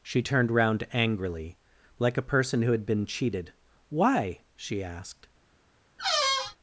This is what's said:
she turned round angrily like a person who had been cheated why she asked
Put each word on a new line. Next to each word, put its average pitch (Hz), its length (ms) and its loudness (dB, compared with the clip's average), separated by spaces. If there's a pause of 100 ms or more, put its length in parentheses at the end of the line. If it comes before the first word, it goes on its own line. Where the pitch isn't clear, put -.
she - 200 0
turned 123 300 2
round 113 420 4
angrily 92 640 -2 (400)
like 123 180 2
a 135 60 0
person 131 400 0
who 120 100 2
had 110 140 0
been 104 200 0
cheated 98 460 -4 (360)
why 156 520 0 (160)
she 101 260 -6
asked 87 460 -12 (1300)